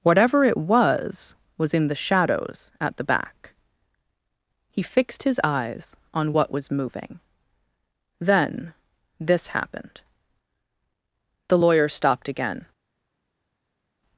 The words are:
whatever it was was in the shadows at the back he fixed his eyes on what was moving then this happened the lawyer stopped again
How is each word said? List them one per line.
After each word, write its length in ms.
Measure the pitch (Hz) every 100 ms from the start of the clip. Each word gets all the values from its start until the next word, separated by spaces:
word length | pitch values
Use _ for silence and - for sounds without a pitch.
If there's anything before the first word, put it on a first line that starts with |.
whatever 400 | 170 170 247 285
it 140 | 269 -
was 760 | 160 240 170 131 - - - - _ -
was 160 | 156
in 140 | 165 151
the 80 |
shadows 760 | 147 - 190 165 85 - - - _
at 160 | 147 -
the 60 |
back 500 | 143 127 - _ - _ _ _ _ _ _ _ _ _ _ _ _
he 100 | -
fixed 420 | 175 - 254 -
his 160 | 277 247
eyes 520 | 151 139 117 - - - _
on 200 | 160 151
what 220 | 151 -
was 180 | 143 -
moving 480 | 139 131 - - - _ _ _ _ _ _ _ _ _ _
then 540 | 170 196 147 - 165 _ _ _ _ _
this 300 | 160 175 -
happened 540 | - - - - - _ _ _ _ _ _ _ _ _ _ _ _ _ _ -
the 100 | 175
lawyer 320 | 170 160 147
stopped 400 | - 147 127 -
again 380 | 135 120 - - _ _ _ _ _ _ _ _ _ _ _ _ _ _